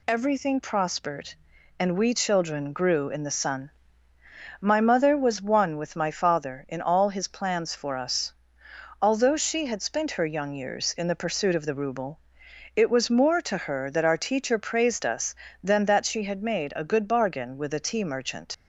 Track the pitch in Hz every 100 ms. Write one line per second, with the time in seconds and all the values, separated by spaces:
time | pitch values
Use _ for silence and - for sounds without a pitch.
0 | - 233 269 269 277 269 - 208 180 -
1 | 151 143 - - _ - _ - 185 175
2 | 233 240 - 196 165 151 143 143 180 156
3 | 139 151 147 - 151 135 135 _ _ _
4 | _ _ - - - - 202 214 226 247
5 | 285 294 254 202 196 214 185 151 151 170
6 | 156 - 175 170 139 131 - 170 - 180
7 | 202 196 - - 196 180 165 - 143 131
8 | 127 - - _ _ _ - - - -
9 | 208 220 254 302 - 320 285 208 - 302
10 | 311 - 160 156 143 143 127 - - -
11 | 175 170 170 - 202 170 151 139 139 131
12 | 131 156 _ _ - - - - 220 240
13 | - 240 294 349 - 185 - 135 135 156
14 | 160 160 - 262 - 220 - 233 240 226
15 | 123 117 - - - - 185 208 202 202
16 | - 226 202 196 220 208 143 - 156 226
17 | 202 233 208 139 123 135 147 151 - 226
18 | 180 131 123 87 - -